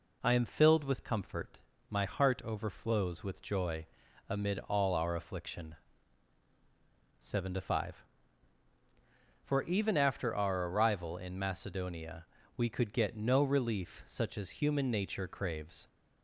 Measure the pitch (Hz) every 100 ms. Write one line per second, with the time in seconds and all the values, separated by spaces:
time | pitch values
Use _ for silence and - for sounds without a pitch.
0 | _ _ 120 123 117 - 156 160 139 131
1 | - 110 - 87 - - _ _ _ 101
2 | 98 - 139 123 113 107 107 - 113 110
3 | 92 85 98 - - 98 87 80 80 _
4 | _ - - 104 101 98 - 104 98 85
5 | 85 85 - 92 - - 80 78 _ _
6 | _ _ _ _ _ _ _ _ _ _
7 | _ _ - 104 92 90 - 87 85 -
8 | - _ _ _ _ _ _ _ _ _
9 | _ _ _ _ - 135 - 190 214 170
10 | 139 - 123 104 101 92 90 95 113 101
11 | 85 90 92 92 98 90 101 92 90 85
12 | 80 82 - _ - - 120 - 110 -
13 | 104 110 110 131 139 139 117 104 87 -
14 | - - 110 - 95 - 147 147 135 110
15 | 95 - 92 - 95 80 78 - - _
16 | _ _